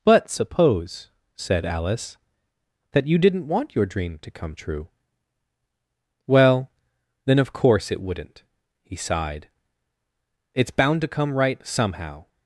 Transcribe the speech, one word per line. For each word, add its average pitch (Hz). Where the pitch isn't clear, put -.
"But 220
suppose," 107
said 85
Alice, 85
"that 139
you 165
didn't 175
want 214
your 107
dream 87
to -
come 78
true." 76
"Well, 131
then, 135
of 135
course 110
it 95
wouldn't," 87
he -
sighed; 78
"it's 127
bound 151
to 156
come 147
right 131
somehow." 85